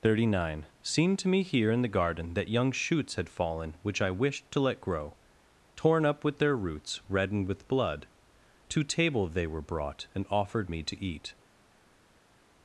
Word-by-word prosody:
Thirty 110 -1 +4
nine, 80 -4 -3 0.2
"Seemed 185 +6 +3
to 195 - -1
me 190 +1 +5
here 130 - +3
in 120 +2 +3
the 115 -4 -2
garden 85 -2 0
that 100 +2 -1
young 120 +4 +3
shoots 140 +2 0
had 90 -2 -4
fallen, 80 -2 -4
which 105 -1 -1
I 100 - +3
wished 140 +9 -1
to - - +1
let 130 -3 +1
grow: 75 -6 -4 0.6
torn 160 -1 +5
up 145 0 +2
with 150 -1 0
their 145 -2 +4
roots, 80 -8 -5
reddened 95 0 0
with 100 0 -6
blood, 130 -2 0 0.6
to 155 - +2
table 145 - +2
they 85 +1 -2
were 80 0 -6
brought, 75 -2 -6
and 100 0 -3
offered 100 -1 0
me 80 -1 -6
to 85 - -4
eat. 90 -6 -7
105 Hz, 180 wpm, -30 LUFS, 85-140 Hz, 0.6 s, me